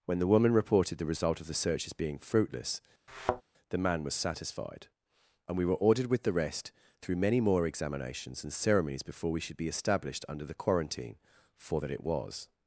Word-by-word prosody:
When 90 0 -1
the 90 0 +1
woman 110 +3 +7
reported 105 -4 +4
the 85 - -4
result 80 0 0
of 80 - -13
the 80 - -7
search - - +2
as - - -8
being 75 -3 -4
fruitless, 110 - 0 0.9
the 90 - -1
man 90 -4 0
was 70 - -1
satisfied, - - -3 0.6
and 90 - -4
we 90 - +1
were 90 +2 +1
ordered 110 +4 +5
with 125 -1 +1
the - - +1
rest 80 -4 -2 0.3
through 90 - -3
many 100 +7 +3
more 95 -6 +4
examinations 70 -4 -5
and 75 - -8
ceremonies 85 -11 +2
before 85 - -5
we 80 - -2
should - - -7
be 80 - -4
established 80 - -1
under 75 0 -8
the - - -10
quarantine, 60 - -1 0.4
for - - -3
that - - -5
it - - -7
was. - - -4
85 Hz, 195 wpm, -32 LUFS, 75-100 Hz, 0.9 s, woman